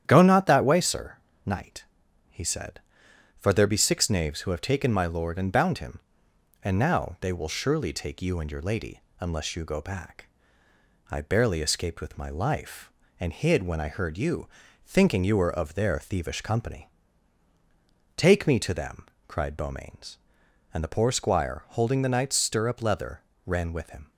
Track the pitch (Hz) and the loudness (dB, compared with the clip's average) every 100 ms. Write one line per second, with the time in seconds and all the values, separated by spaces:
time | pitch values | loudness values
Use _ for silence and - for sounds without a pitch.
0 | - 131 185 190 185 139 117 175 - 62 | 8 8 10 8 6 4 6 4 2 -4
1 | 57 - _ _ - 92 - - - _ | -8 -16 _ _ -4 -4 -6 -20 -20 _
2 | _ _ _ - 87 - 98 - _ _ | _ _ _ -8 -6 -6 -8 -16 _ _
3 | - - _ - 104 98 101 107 - 170 | -20 -20 _ -2 2 4 4 4 0 0
4 | - 95 78 73 - 87 - 139 131 101 | 2 2 0 -4 -4 -4 0 0 2 0
5 | 87 85 82 87 95 117 175 147 65 - | 0 -2 -4 -2 0 2 0 -2 -8 -14
6 | _ _ _ _ _ _ 104 95 143 139 | _ _ _ _ _ _ -2 2 2 2
7 | - 90 92 87 80 - 131 156 101 71 | -2 -6 -4 -4 -6 -4 -2 0 -2 -6
8 | 76 - 90 87 76 71 85 110 64 - | -8 -6 -4 -2 -4 -6 -4 -4 -6 -16
9 | _ _ 87 80 - 87 80 76 82 95 | _ _ -6 -4 -6 -8 -6 -6 -6 -10
10 | 78 - - _ _ _ _ _ _ _ | -12 -20 -20 _ _ _ _ _ _ _
11 | _ 71 76 101 120 82 73 - 87 - | _ -8 0 2 2 0 -2 -2 -4 -6
12 | 76 - 71 71 120 117 - - - _ | -12 -10 -8 -4 -2 -2 -6 -18 -20 _
13 | _ _ 87 - 151 156 90 80 76 - | _ _ -6 -2 2 2 2 -4 -4 -4
14 | 87 80 156 127 - - - _ - - | -6 -4 -4 -4 -8 -20 -20 _ 0 4
15 | 190 98 92 107 87 - 80 - 104 76 | 4 4 2 2 2 0 -4 -2 -2 -2
16 | - 95 - - - 110 - - - _ | -4 -6 -4 -8 -4 -4 -4 -14 -18 _
17 | _ _ _ _ _ _ _ _ _ _ | _ _ _ _ _ _ _ _ _ _
18 | _ - 165 202 - 117 - 87 65 - | _ 2 6 6 6 2 0 -4 -6 -12
19 | - _ - - 71 73 73 67 - - | -20 _ -10 -4 -4 -4 -6 -6 -12 -16
20 | - - _ _ _ _ _ 85 80 - | -20 -20 _ _ _ _ _ -6 -4 0
21 | 117 - - 90 67 67 - - 117 135 | 0 0 0 0 0 -8 -8 -2 0 0
22 | 131 123 135 - - 110 113 - 113 95 | 0 0 0 -2 0 0 -2 -2 -2 -2
23 | 60 - _ _ - 87 85 82 - 73 | -4 -12 _ _ -4 -2 -2 -6 -8 -18
24 | 73 | -20